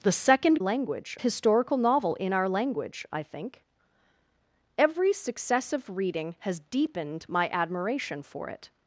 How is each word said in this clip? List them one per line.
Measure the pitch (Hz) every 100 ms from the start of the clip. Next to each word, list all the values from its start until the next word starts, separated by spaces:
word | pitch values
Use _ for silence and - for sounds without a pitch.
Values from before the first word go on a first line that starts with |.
The | 202
second | 180 - 262 330 320
language | 185 247 226 123 - -
historical | 247 - 226 220 247 269
novel | 233 277 190
in | - 190
our | 190 190
language, | 190 262 175 123 - -
I | 156
think. | 151 143 214 - _ _ _ _ _ _ _ _ _ _ _ -
Every | 302 320 381
successive | 403 - 226 - 247 - 285 226 185
reading | 190 165 160 170
has | 202 170
deepened | _ 254 311 180 147 160 -
my | 175 -
admiration | 175 165 180 190 269 - 147
for | 143 143 -
it. | - - _